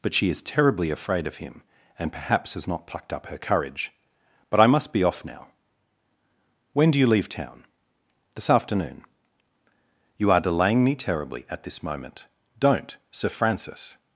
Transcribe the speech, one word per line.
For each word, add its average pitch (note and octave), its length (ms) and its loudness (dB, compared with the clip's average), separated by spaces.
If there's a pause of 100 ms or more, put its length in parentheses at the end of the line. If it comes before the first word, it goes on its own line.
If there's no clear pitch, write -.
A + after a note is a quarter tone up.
But - 120 -4
she - 160 2
is D#2+ 120 -4
terribly A#2 480 0
afraid E2 380 -4
of D2 100 -10
him C2 260 -16 (360)
and E2 120 -4
perhaps - 420 -4
has - 140 -8
not F2 200 -6
plucked - 260 -10
up C#2+ 140 -10
her D2+ 100 -12
courage. C#2+ 540 -2 (580)
But G2+ 100 2
I A2 80 10
must C#3 240 2
be G2 120 0
off F2 200 0
now." C2+ 240 -16 (1300)
"When D#3 180 6
do C#3+ 80 2
you C3+ 80 6
leave A2 220 4
town?" B1 360 -12 (680)
"This - 140 -6
afternoon. F2+ 560 0 (1120)
You G2+ 140 2
are F2+ 80 6
delaying F#2 440 2
me C3+ 120 2
terribly C#2+ 540 -6
at - 140 -10
this - 200 -8
moment. D2 440 -10 (320)
Don't, - 380 0 (140)
Sir - 180 -4
Francis!" - 680 -4 (180)